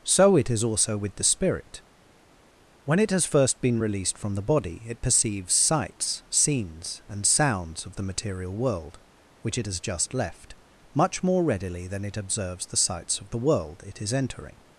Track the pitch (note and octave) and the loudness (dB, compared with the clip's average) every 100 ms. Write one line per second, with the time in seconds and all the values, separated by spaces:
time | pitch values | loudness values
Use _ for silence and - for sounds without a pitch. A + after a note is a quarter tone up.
0 | - - G3 F3 A#2+ A2+ A2+ G#2+ - G#2 | 2 6 8 8 4 0 0 2 0 0
1 | G2+ - - - F#3 F#2 - - _ _ | -4 0 0 2 0 -2 -6 -20 _ _
2 | _ _ _ _ _ _ _ _ - E3 | _ _ _ _ _ _ _ _ 0 2
3 | A3 F#3 - D3 C3 - B2+ A#2 A2 G2+ | 4 2 4 4 4 2 0 2 0 -2
4 | F2+ - G#2+ G2 G2+ D3+ F2+ E2+ A2+ A#2 | -4 -4 -4 -4 2 0 0 -10 -12 -4
5 | C3 - A2+ G2+ F2+ - - D#3 G2+ - | 2 2 2 -2 0 2 4 2 -2 -4
6 | - - - - - C#3 F#2 D#2+ - - | -6 -6 -2 0 2 0 -4 -10 -12 -12
7 | - G#2 G2 - D3 G2+ E2 D#2+ - - | -10 -2 2 4 2 0 -6 -10 -10 -6
8 | G2 F#2 G#2 F#2 F2+ G2+ C3 F#2 D2 - | -6 -4 -6 -6 -6 -2 -2 -2 -6 -16
9 | - _ _ _ A2+ B2 G#2+ F#2 - F2+ | -20 _ _ _ -4 -4 -4 -6 -6 -4
10 | - B2+ F#2+ - - - - - - C3+ | -2 -2 -4 -8 -20 -20 -20 -20 -6 0
11 | F#3 - F#3 F#3 E3 G2 F#2+ F2 F2+ G2 | 0 2 2 4 2 0 -2 -6 -8 -6
12 | G2+ G#2+ G2 - F#2 F2+ - - - F2 | -6 -6 -6 -4 -4 -8 -4 -2 0 -2
13 | - - G2+ A#2 B2+ C3 D#2 D#2 G2+ - | -4 -6 -4 -2 0 0 -2 -12 -16 -8
14 | G#2+ C3 C3 - D2 - - | -4 -2 -2 -6 -14 -18 -20